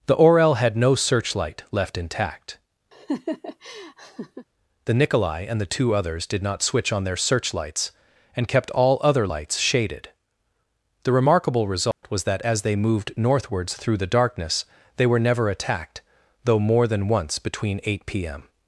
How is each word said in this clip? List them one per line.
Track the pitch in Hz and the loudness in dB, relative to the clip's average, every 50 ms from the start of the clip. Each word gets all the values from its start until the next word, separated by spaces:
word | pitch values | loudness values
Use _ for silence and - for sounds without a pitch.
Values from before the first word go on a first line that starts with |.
| _ | _
The | - 135 | 2 4
"Orel" | - 160 160 170 165 160 156 143 | 8 8 8 8 8 6 4 4
had | 110 123 117 104 | 4 2 0 2
no | 113 123 131 135 | 2 2 4 4
searchlight | - - - 135 117 - - - 101 82 76 - - - _ | 2 2 0 0 0 0 -2 -4 -4 -6 -6 -8 -14 -14 _
left | - 101 92 - - | -2 -2 -2 -2 -4
intact. | 90 85 80 - - 107 85 - - _ - - _ _ _ _ _ _ _ - - - - 285 - _ - 302 - - 349 - _ - - 494 427 381 320 - - - - _ - 196 - _ 247 - _ _ _ _ _ _ _ _ | -8 -8 -6 -4 -4 -4 -4 -6 -14 _ -20 -20 _ _ _ _ _ _ _ -20 -20 -8 -8 -8 -6 _ -8 -10 -8 -10 -18 -18 _ -20 -18 -16 -16 -18 -18 -20 -20 -20 -20 _ -16 -16 -16 _ -20 -20 _ _ _ _ _ _ _ _
The | - 113 | -2 2
"Nikolai" | 123 147 - - 123 98 82 78 80 95 | 2 2 2 2 0 0 0 -4 -6 -6
and | - 117 107 | -6 -4 -4
the | 104 | -4
two | - - - 131 120 104 | -4 -2 -2 0 0 0
others | 101 92 85 80 85 - | 0 -2 -4 -6 -8 -8
did | - - 95 98 | -6 -6 -4 -4
not | 101 98 92 | -4 -4 -4
switch | - - - 120 - - | -4 -2 -2 -2 -2 0
on | 110 101 95 | -4 -2 -2
their | 95 92 | -4 -4
searchlights, | - - - 135 120 - - - 87 78 76 - - - - _ _ _ _ _ _ _ _ _ | -4 -2 0 0 0 -2 -4 -6 -6 -8 -6 -6 -6 -8 -8 _ _ _ _ _ _ _ _ _
and | 131 123 - | -6 -4 2
kept | - 131 - - | 0 0 0 0
all | - 131 127 131 135 - | 0 2 2 2 2 2
other | - 147 139 131 107 | 2 2 2 2 0
lights | 92 85 76 78 - - - | 0 -4 -6 -6 -6 -6 -4
shaded. | - - - 127 113 92 73 - - - _ _ _ _ _ _ _ _ _ _ _ _ _ _ _ _ _ _ _ | -2 0 0 0 0 -2 -6 -10 -14 -20 _ _ _ _ _ _ _ _ _ _ _ _ _ _ _ _ _ _ _
The | 131 | 2
remarkable | 123 127 127 143 165 180 - 156 123 120 110 98 | 4 4 6 6 4 4 2 2 0 0 0 0
result | 95 90 - 120 - _ - - | -2 -2 0 -2 -2 _ -6 -6
was | 107 98 - | -4 -2 0
that | - 98 95 | -2 -2 0
as | - 117 117 104 | 0 -2 -2 0
they | - 110 104 | 0 0 0
moved | 101 104 113 113 104 98 - - | 2 2 2 2 0 -2 -4 -4
northwards | - 110 120 139 131 - - 104 92 87 87 - | 0 2 2 2 2 0 -4 -6 -4 -4 -6 -8
through | - - 120 110 95 | -6 -2 -2 0 0
the | 95 | 0
darkness | 90 - 120 123 117 - - 82 82 - - - _ _ _ _ _ _ | 2 2 2 2 2 -2 -6 -6 -4 -6 -6 -6 _ _ _ _ _ _
they | - 127 | 0 2
were | 120 120 117 | 2 4 2
never | 117 120 123 117 117 104 | 2 2 2 2 0 -2
attacked, | 95 - - - 117 87 80 _ _ - _ _ _ _ _ _ _ _ _ | -2 -4 -4 -4 -4 -4 -6 _ _ -20 _ _ _ _ _ _ _ _ _
though | 120 113 107 | 2 2 4
more | 104 107 113 120 120 110 | 4 4 4 4 4 2
than | 110 101 98 101 | 0 0 0 2
once | 113 104 80 78 - - | 0 0 0 -4 -8 -6
between | _ 110 - - - 104 98 98 | _ -8 -6 -4 -4 -4 -4 -4
eight | - 110 104 92 _ | -4 -4 -6 -4 _
P | - - 101 87 | -6 -6 -4 -4
M. | 80 71 73 - _ _ _ _ | -6 -8 -12 -16 _ _ _ _